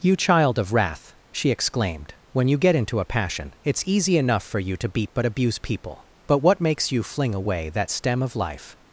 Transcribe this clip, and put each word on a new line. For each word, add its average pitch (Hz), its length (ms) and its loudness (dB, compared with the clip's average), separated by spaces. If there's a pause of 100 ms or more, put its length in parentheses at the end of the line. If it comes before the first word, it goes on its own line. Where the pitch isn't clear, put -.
"You 185 120 6
child 160 420 4
of 101 160 -2
wrath," 104 400 0 (180)
she - 200 0
exclaimed. 87 640 -4 (180)
"When 127 140 2
you 143 100 4
get 175 180 4
into 117 240 0
a 92 60 -2
passion, 87 480 -4 (100)
it's - 220 -2
easy 190 320 2
enough 123 260 2
for - 160 -4
you 95 180 -2
to 110 120 -4
beat 104 240 -4
but 120 140 -2
abuse 117 320 -2
people; - 460 -8 (200)
but 143 140 2
what 175 200 4
makes 160 320 0
you 120 120 0
fling 123 320 -2
away 92 340 -2
that 98 220 -4
stem 127 340 -2
of 120 140 -4
life?" 80 400 -6 (160)